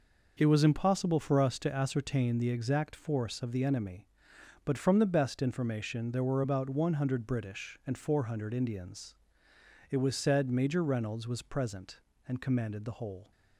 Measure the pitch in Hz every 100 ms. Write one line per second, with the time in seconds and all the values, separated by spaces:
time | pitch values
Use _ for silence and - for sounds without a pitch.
0 | _ _ _ - 151 151 151 143 190 190
1 | 180 160 - 139 135 - 151 135 135 147
2 | - 139 120 117 120 120 113 143 151 -
3 | - 143 113 - 120 127 135 135 98 90
4 | - _ _ - - - - 135 - 202
5 | 214 170 131 - 127 123 120 110 - 117
6 | 117 123 127 135 135 135 135 135 165 147
7 | 143 131 110 123 101 - - - - 127
8 | - 147 113 113 107 120 123 101 90 101
9 | - _ _ _ _ _ - - - 135
10 | 131 - 151 143 135 123 139 175 156 127
11 | 110 113 117 120 - 143 120 98 92 -
12 | _ _ - 127 - 123 113 107 107 -
13 | 110 92 - _ _